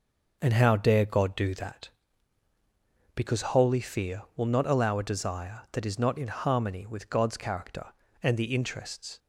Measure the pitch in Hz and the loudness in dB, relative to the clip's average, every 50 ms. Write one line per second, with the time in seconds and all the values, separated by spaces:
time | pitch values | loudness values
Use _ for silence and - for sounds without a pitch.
0 | _ _ _ _ _ _ _ _ - 127 113 113 123 117 110 104 - 117 110 107 | _ _ _ _ _ _ _ _ 2 2 6 6 6 6 6 6 6 6 6 6
1 | 104 104 - 104 98 92 - - 101 95 92 - 98 101 - _ - - _ _ | 4 4 2 2 2 2 0 -2 -2 -2 -2 -6 -8 -10 -10 _ -20 -20 _ _
2 | _ _ _ _ _ _ _ _ _ _ _ _ _ _ _ _ _ _ _ _ | _ _ _ _ _ _ _ _ _ _ _ _ _ _ _ _ _ _ _ _
3 | _ _ _ - 120 - 120 110 - - - 135 127 123 127 127 113 - - 113 | _ _ _ -6 -2 -2 -2 -2 -2 2 4 4 4 4 2 -2 -4 -4 -4 -4
4 | 98 90 92 104 - _ _ - 117 117 120 123 143 147 143 127 117 107 104 101 | -4 -4 -6 -8 -12 _ _ -4 0 2 2 0 2 2 2 2 2 2 0 -2
5 | 104 - 104 95 - 101 90 90 90 92 107 113 - _ - 120 107 107 98 - | -2 -2 -4 -4 -4 -4 -6 -6 -8 -10 -14 -16 -16 _ -8 -6 -4 -4 -2 0
6 | 120 127 - 151 139 110 - - - 143 131 123 113 101 92 92 101 110 117 101 | 0 0 0 -2 -6 -8 -8 -4 -2 0 0 0 0 -2 -6 -8 -10 -10 -10 -12
7 | - _ - 117 113 113 - - - 117 98 101 - - - - - - _ _ | -10 _ 2 2 2 2 0 -6 -6 -6 -6 -6 -8 -10 -12 -12 -12 -14 _ _
8 | _ _ _ _ - 139 117 110 113 113 127 127 127 - - - - - - - | _ _ _ _ 0 0 0 0 -2 -2 -2 -2 -2 -4 -8 -10 -12 -12 -14 -14
9 | - - - - _ | -14 -18 -18 -16 _